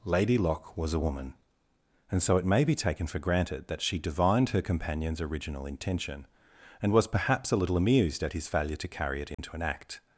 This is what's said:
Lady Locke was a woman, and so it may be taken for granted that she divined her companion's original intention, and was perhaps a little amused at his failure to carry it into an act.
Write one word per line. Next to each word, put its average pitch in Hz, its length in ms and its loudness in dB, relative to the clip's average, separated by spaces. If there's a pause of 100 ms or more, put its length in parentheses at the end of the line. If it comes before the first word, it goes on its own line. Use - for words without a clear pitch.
Lady 101 300 4
Locke 85 400 0
was 80 200 -2
a 80 40 2
woman, 67 380 -2 (720)
and 95 140 2
so 92 140 4
it 90 80 2
may 101 180 4
be 147 120 2
taken 85 300 -2
for 78 140 -6
granted 82 480 0
that 80 140 -6
she - 180 -4
divined 90 520 2
her 98 100 2
companion's 80 600 -2
original 73 460 -6
intention, 71 580 -6 (560)
and 101 120 2
was 110 160 6
perhaps - 420 0
a 117 60 4
little 90 180 2
amused 92 480 4
at 73 80 -2
his 78 160 -8
failure 76 300 -2
to - 100 -8
carry 71 340 -4
it 71 100 -8
into - 260 -10
an 82 60 -6
act. - 360 -8 (180)